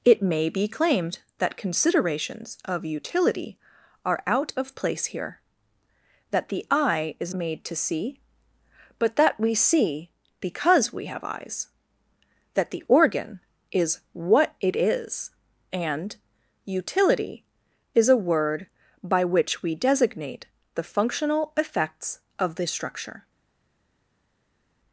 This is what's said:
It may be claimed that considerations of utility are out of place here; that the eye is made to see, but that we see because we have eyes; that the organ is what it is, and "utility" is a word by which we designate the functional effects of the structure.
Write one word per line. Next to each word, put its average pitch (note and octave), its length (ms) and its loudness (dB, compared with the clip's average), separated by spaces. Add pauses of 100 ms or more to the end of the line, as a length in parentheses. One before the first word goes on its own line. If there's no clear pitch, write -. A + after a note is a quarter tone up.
It - 180 8
may D#3+ 280 2
be F#3+ 180 -2
claimed G#3+ 520 -2 (180)
that - 200 -2
considerations F#3 1080 -2
of F3+ 180 -4
utility D#3+ 720 -2 (460)
are F3+ 220 -2
out C4 320 -2
of C4+ 160 -6
place D#3+ 340 -4
here; - 340 -10 (880)
that F#3 180 0
the F#3+ 220 -4
eye F3 480 0
is F3 160 -6
made E3 320 -4
to E3 100 -8
see, F3 460 -4 (760)
but A3+ 180 0
that D4+ 240 4
we A3+ 140 2
see F3 560 0 (280)
because C#4+ 540 2
we - 140 -8
have - 180 -10
eyes; - 440 -8 (840)
that F3 160 0
the - 180 -8
organ A3 540 4 (300)
is F3 300 0 (120)
what F3+ 480 2
it F#3 160 0
is, - 540 -2 (420)
and E3+ 440 -6 (500)
"utility" F#3+ 760 0 (520)
is A3+ 120 6
a B3 160 6
word D#3+ 440 0 (360)
by F3+ 220 2
which F3 380 2
we E3 120 -2
designate B3 680 0 (300)
the D#3+ 80 -4
functional D4+ 760 -2
effects - 600 -4 (200)
of E3+ 180 -2
the F3 100 -2
structure. - 580 -10 (1700)